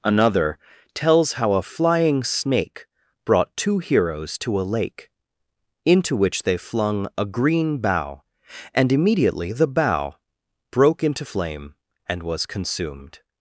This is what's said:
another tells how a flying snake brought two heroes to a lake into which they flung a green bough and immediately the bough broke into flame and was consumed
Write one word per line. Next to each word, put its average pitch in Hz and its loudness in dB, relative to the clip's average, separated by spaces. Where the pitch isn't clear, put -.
another 104 2
tells 160 2
how 110 0
a 95 2
flying 160 0
snake - -4
brought 98 2
two 208 -2
heroes 82 -2
to 104 -2
a 95 -2
lake 101 -6
into 175 2
which 95 0
they 90 0
flung 104 -2
a 101 -2
green 151 0
bough 82 -2
and 131 2
immediately 135 2
the 139 2
bough 101 -2
broke 147 4
into 147 -2
flame 78 -6
and 87 -6
was 82 -4
consumed 73 -8